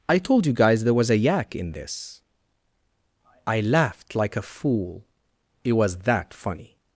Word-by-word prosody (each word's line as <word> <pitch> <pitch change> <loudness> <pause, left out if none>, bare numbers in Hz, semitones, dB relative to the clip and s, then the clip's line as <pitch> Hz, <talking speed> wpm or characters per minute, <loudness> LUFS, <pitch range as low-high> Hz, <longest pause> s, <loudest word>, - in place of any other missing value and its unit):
I - - +5
told 245 +2 +3
you 140 - +2
guys 110 -1 +4
there 120 0 +3
was 120 0 +2
a 110 - +5
yak 105 - 0
in 85 -2 -7
this. - - -10 1.3
I 110 0 +1
laughed 125 +7 0
like 105 -2 -1
a 115 - -3
fool 100 - -4 0.6
it 120 - +1
was 105 -5 +1
that 90 - -1
funny. - - -10
110 Hz, 165 wpm, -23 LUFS, 105-120 Hz, 1.3 s, I